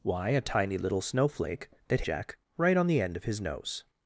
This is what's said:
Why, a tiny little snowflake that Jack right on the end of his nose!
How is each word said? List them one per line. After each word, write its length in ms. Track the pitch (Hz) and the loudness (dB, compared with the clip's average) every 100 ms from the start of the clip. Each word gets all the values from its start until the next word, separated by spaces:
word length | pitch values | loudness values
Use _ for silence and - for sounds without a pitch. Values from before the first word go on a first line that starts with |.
Why, 260 | 95 90 98 | 0 0 0
a 120 | 139 | 0
tiny 380 | - 110 98 95 | 2 0 2 0
little 220 | 90 98 | 0 0
snowflake 680 | - 123 147 - 78 - - _ _ | 0 2 2 0 -4 -4 -10 _ _
that 120 | 127 | -2
Jack 360 | - 78 104 - _ - | 0 -4 -6 -14 _ 0
right 200 | 175 180 | 2 4
on 100 | 175 | 4
the 140 | 151 | 2
end 140 | 92 | 2
of 80 | 87 | -2
his 160 | - 104 | -4 -2
nose! 460 | 87 73 - - - _ | -4 -6 -8 -10 -14 _